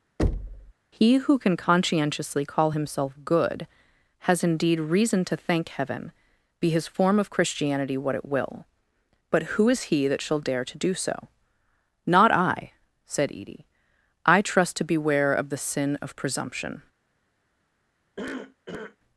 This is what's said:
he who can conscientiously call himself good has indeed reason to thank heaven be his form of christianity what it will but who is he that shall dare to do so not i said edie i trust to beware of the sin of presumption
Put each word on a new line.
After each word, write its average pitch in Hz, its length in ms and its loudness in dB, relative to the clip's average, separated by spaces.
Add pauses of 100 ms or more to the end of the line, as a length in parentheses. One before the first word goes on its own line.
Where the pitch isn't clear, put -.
(960)
he 233 200 6
who 269 240 4
can 180 160 2
conscientiously 151 880 0
call 156 260 2
himself 147 440 -4 (100)
good 160 420 0 (600)
has 180 160 2
indeed 165 340 2
reason 185 460 0
to 160 140 -4
thank 165 320 -4
heaven - 420 -6 (480)
be 165 80 0
his 160 180 0
form 196 320 2
of 202 120 -2
christianity 139 680 -2
what 135 180 -2
it - 120 -6
will 135 400 -4 (640)
but 165 240 0
who 220 160 4
is 254 140 0
he 143 220 0
that 139 140 0
shall 151 180 -2
dare 127 280 -4
to - 100 -16
do 180 160 -2
so - 380 -6 (760)
not 190 260 6
i - 420 0 (340)
said - 260 -2
edie - 320 -14 (600)
i 185 160 8
trust - 340 0
to - 80 -2
beware 151 480 2
of 143 160 -2
the 139 80 -6
sin 143 460 -4
of - 120 -12
presumption - 680 -8 (2250)